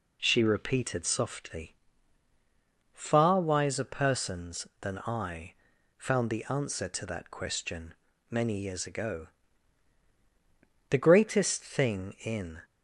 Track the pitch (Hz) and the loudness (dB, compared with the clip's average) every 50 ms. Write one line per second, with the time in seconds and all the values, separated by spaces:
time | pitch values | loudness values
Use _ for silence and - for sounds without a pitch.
0 | _ _ _ _ - - - 120 113 110 107 98 _ - 135 127 117 - - - | _ _ _ _ 0 2 4 4 4 4 2 2 _ -2 -2 -2 -2 -2 -6 -4
1 | - - - - 120 - - - - - - 82 82 - _ _ _ _ _ _ | -2 -2 -2 -2 -2 -4 -4 -14 -14 -12 -12 -12 -12 -12 _ _ _ _ _ _
2 | _ _ _ _ _ _ _ _ _ _ _ _ _ _ _ _ _ _ _ - | _ _ _ _ _ _ _ _ _ _ _ _ _ _ _ _ _ _ _ -16
3 | - - - 151 156 175 190 190 175 156 151 147 147 143 131 135 127 - - - | -2 4 6 8 8 8 6 4 2 2 2 2 2 0 0 -2 -4 -6 -2 0
4 | 139 135 131 - - - 95 87 87 87 85 - - - _ _ - 101 95 95 | 2 2 2 0 -2 -6 -6 -8 -10 -10 -10 -12 -12 -14 _ _ -8 -6 -6 -6
5 | - - 117 113 101 90 85 82 87 90 _ _ _ _ _ _ _ _ _ _ | -4 -4 -2 -2 -4 -4 -6 -10 -12 -16 _ _ _ _ _ _ _ _ _ _
6 | - - 131 127 120 110 113 107 - - 131 143 143 135 - - 101 90 - - | -2 0 2 2 2 0 -2 -4 -4 -4 -4 -2 -2 -4 -6 -6 -6 -6 -6 -8
7 | 104 90 87 85 - - - - 95 87 - - - - 90 82 82 82 - _ | -8 -8 -8 -8 -10 -12 -10 -8 -6 -4 -4 -6 -6 -8 -10 -8 -12 -14 -18 _
8 | _ _ _ _ _ _ 117 117 117 117 104 98 98 98 92 90 - - 87 95 | _ _ _ _ _ _ -4 -2 -2 0 -2 -2 -4 -6 -6 -6 -8 -8 -6 -6
9 | 107 110 92 80 80 - _ _ _ _ _ _ _ _ _ _ _ _ _ _ | -4 -4 -4 -6 -10 -14 _ _ _ _ _ _ _ _ _ _ _ _ _ _
10 | _ _ _ _ _ _ _ _ _ _ _ _ _ _ _ _ _ _ - 131 | _ _ _ _ _ _ _ _ _ _ _ _ _ _ _ _ _ _ -2 4
11 | - 160 175 202 220 - - 208 180 - - - - - - - 139 120 104 95 | 8 8 8 8 8 4 2 0 0 0 -2 -6 -8 -6 0 0 2 2 0 -2
12 | 92 101 - _ - 110 113 107 92 85 80 80 - _ _ _ | -6 -10 -12 _ -8 -6 -4 -4 -6 -8 -10 -14 -18 _ _ _